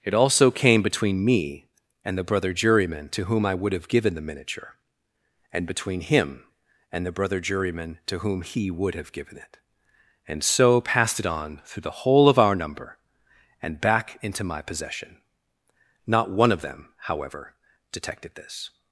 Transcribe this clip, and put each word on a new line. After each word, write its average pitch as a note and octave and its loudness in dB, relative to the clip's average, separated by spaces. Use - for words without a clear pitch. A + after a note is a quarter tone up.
It G2 -4
also C3 6
came A#2 4
between G2 -2
me D#2 0
and F#2 -6
the F#2+ -4
brother F#2 -2
juryman F2 2
to G2 -6
whom G#2+ 0
I G2 0
would F#2+ -2
have F2 -8
given A2 2
the D#2+ -10
miniature, D2 -12
and F2 -4
between F#2 -6
him E2 -2
and F2 -4
the F2+ -4
brother F#2+ -2
juryman E2+ -4
to F2+ -6
whom G2 -2
he G2 -4
would F2+ -2
have D#2 -12
given C#2+ -14
it, - -20
and D#2 -8
so B2 4
passed A#2 2
it G2+ -4
on D#2 -6
through - -12
the - -8
whole C#3 6
of B2+ 6
our G2+ 6
number, D#2 -8
and D#2 -8
back A2 0
into G#2 -8
my E2+ -6
possession. - -10
Not A2 2
one A2 4
of E2 0
them, C#2+ -12
however, D2 -8
detected - -12
this. - -16